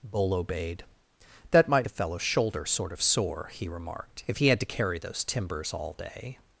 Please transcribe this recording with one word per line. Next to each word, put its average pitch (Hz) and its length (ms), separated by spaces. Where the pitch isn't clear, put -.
Bull 101 300
obeyed. 85 500
"That 165 160
might 135 200
a - 40
fellow's 85 320
shoulder 110 440
sort 87 260
of 87 100
sore," 82 520
he - 140
remarked, 82 600
"if - 100
he 143 100
had 123 120
to 107 60
carry 90 340
those - 240
timbers 85 500
all 80 200
day." - 440